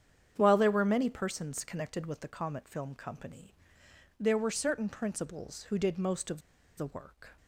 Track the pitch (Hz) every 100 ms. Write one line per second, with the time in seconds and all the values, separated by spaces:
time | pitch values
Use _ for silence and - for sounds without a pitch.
0 | _ _ _ - 202 202 214 202 202 226
1 | 247 - 190 - 156 139 - 165 156 180
2 | 165 147 - - 160 143 - 151 139 139
3 | - 143 175 - - _ - - - -
4 | - _ 208 220 226 - 285 302 214 -
5 | 214 - 156 165 - - - 202 190 170
6 | 185 180 - 156 - _ _ - 143 -
7 | - _ - -